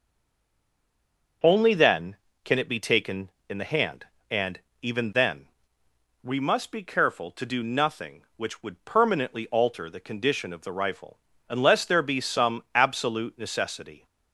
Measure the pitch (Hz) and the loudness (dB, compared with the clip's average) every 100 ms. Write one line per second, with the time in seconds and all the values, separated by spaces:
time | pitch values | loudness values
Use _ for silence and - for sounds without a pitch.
0 | _ _ _ _ _ _ _ _ _ _ | _ _ _ _ _ _ _ _ _ _
1 | _ _ _ _ 165 202 226 190 135 85 | _ _ _ _ 4 6 4 6 6 4
2 | 85 101 _ _ - 131 - 117 - 113 | -2 -14 _ _ 0 0 0 -6 2 2
3 | 101 95 95 _ _ 98 98 156 95 69 | 2 -8 -8 _ _ -8 -4 -2 -2 -6
4 | - _ _ 110 95 90 _ _ 120 120 | -20 _ _ -4 -4 -8 _ _ -6 -4
5 | 113 120 123 78 - _ _ _ _ _ | -2 0 0 -2 -16 _ _ _ _ _
6 | _ _ 127 135 143 233 - 226 185 - | _ _ -6 -4 0 -2 -4 -12 -6 0
7 | 143 - 87 - 117 127 113 127 151 - | 0 -2 -12 -10 -6 -4 -2 0 0 -2
8 | 78 71 _ - 110 - 107 87 - 220 | -16 -16 _ -8 -8 -8 -12 -12 -2 2
9 | 233 175 127 120 110 117 120 - 82 92 | 4 2 -2 -6 -2 2 2 0 -12 -12
10 | - 107 127 139 95 85 - 90 98 90 | -12 -2 0 -2 -6 -10 -8 -4 -4 -4
11 | - - _ _ _ 120 139 208 - 175 | -14 -20 _ _ _ 2 4 4 2 0
12 | 143 135 - - 120 117 _ 123 135 - | 0 -4 -2 0 0 0 _ 2 2 2
13 | 123 110 117 - 107 - 95 - - 76 | -4 -4 -6 -8 -6 -4 -4 -6 -14 -20
14 | _ _ _ | _ _ _